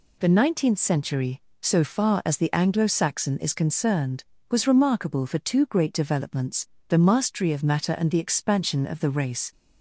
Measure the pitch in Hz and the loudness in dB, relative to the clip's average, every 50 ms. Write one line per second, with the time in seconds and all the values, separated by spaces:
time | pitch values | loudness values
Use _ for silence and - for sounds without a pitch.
0 | _ _ _ _ - 175 175 202 247 320 330 - - 254 214 - - - 175 147 | _ _ _ _ 2 4 4 6 4 2 0 0 0 0 0 0 0 0 0 -2
1 | 143 - 143 135 131 127 131 - _ _ - _ - - - 175 151 - - - | 0 -2 -4 -2 -2 -4 -6 -8 _ _ -20 _ -4 0 2 2 2 0 -2 -2
2 | 208 214 208 - - 175 160 - 170 156 - 170 180 196 185 214 220 208 - - | 0 0 0 0 0 -2 -2 0 -2 0 0 2 2 2 2 2 0 0 0 0
3 | 170 147 - - - 139 135 - - 151 - - 165 151 - - - 226 208 165 | 0 -2 -2 -4 -4 -4 -4 -2 -4 -6 -2 0 0 0 0 0 0 0 0 0
4 | 139 131 127 131 - _ - _ _ _ 240 233 - 269 254 254 285 277 247 - | -2 -2 -6 -8 -10 _ -20 _ _ _ -2 0 2 4 4 4 4 4 0 -2
5 | - 160 - 139 131 123 - 156 _ - - 262 294 - - 190 160 156 - - | -2 -4 -2 -2 -2 -2 -4 -4 _ -2 0 0 0 2 2 0 0 2 0 -2
6 | 147 147 151 143 - - - 135 127 131 - - - _ - - _ _ 175 160 | 0 0 -2 -2 -2 -4 -4 -4 -4 -4 -4 -8 -8 _ -18 -20 _ _ 4 4
7 | 170 185 214 262 254 - - - 190 165 147 143 147 147 147 147 - - 156 - | 6 6 4 2 0 -4 -4 -2 -2 -2 -2 0 0 0 0 0 -2 -4 -4 -2
8 | 170 156 160 170 165 - - - - - 208 196 170 - - 139 135 139 160 156 | -2 0 0 -2 -2 -2 -6 -4 0 0 0 0 0 -2 -2 -2 -2 -4 -4 -2
9 | - 143 135 147 139 127 123 - - - _ _ _ _ _ _ | -2 -2 -2 -2 -4 -4 -4 -6 -8 -10 _ _ _ _ _ _